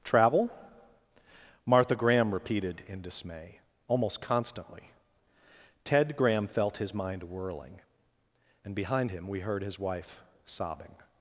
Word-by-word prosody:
"Travel?" 120 - +6 1.2
Martha 125 +1 +6
Graham 120 -3 +4
repeated 95 -3 -3
in 95 -1 -11
dismay. 85 -2 -12 0.3
"Almost 115 -4 0
constantly." 120 0 -4 0.9
Ted 150 +1 +3
Graham 110 -6 +3
felt 105 -1 -1
his 105 -3 -5
mind 95 -2 -5
whirling. 95 +1 -9 0.8
And 100 0 -10
behind 125 +5 -1
him, 90 -2 -10
we 100 -1 -5
heard 100 0 -3
his 100 -1 -8
wife 95 -3 -6 0.2
sobbing. - - -8
100 Hz, 120 wpm, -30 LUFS, 95-120 Hz, 1.2 s, Travel